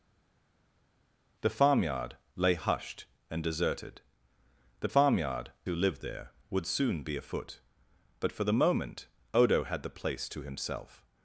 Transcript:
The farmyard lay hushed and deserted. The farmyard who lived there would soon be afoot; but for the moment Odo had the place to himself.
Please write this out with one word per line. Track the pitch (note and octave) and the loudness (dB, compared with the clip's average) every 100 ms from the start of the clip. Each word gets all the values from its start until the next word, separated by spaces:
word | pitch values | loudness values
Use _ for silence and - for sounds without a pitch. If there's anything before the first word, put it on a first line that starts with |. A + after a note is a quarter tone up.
| _ _ _ _ _ _ _ _ _ _ _ _ _ _ | _ _ _ _ _ _ _ _ _ _ _ _ _ _
The | G#2+ | -2
farmyard | - C#3+ C3 E2 C2 A#1+ - _ | 4 4 6 2 -2 -6 -10 _
lay | - F#2 | 0 2
hushed | F2 A2 E2+ - - - _ _ | 4 0 -2 -4 -14 -18 _ _
and | E2 | -4
deserted. | E2 D#2+ E2 C#2+ G#1+ - _ _ _ _ _ _ _ _ | -2 0 0 0 -8 -14 _ _ _ _ _ _ _ _
The | G#2 | 0
farmyard | C#3 C#3+ G#2+ C#2+ B1 B1 _ | 4 4 4 0 -4 -8 _
who | - | -6
lived | E2+ F#2+ C#2+ | 2 2 0
there | C2+ G#1+ A1 _ _ | -8 -10 -12 _ _
would | F#2+ E2+ | -2 -2
soon | - C3+ E2 | -2 0 0
be | C#2+ C#2+ | -4 -6
afoot; | - - - - _ _ _ _ _ _ | -4 -8 -8 -16 _ _ _ _ _ _
but | F#2+ | -4
for | - | 0
the | G#2 A2+ | 0 2
moment | D#3+ C#3+ B1+ - - _ _ | 2 0 -4 -10 -18 _ _
Odo | A#2+ B2 E2+ | 4 6 4
had | D2 E2 | 0 -6
the | D#2 - | -6 -6
place | E2+ C2 - | -6 -4 -8
to | - | -8
himself. | C#2 C2+ - B1+ G#1 - _ _ | -8 -8 -6 -6 -8 -20 _ _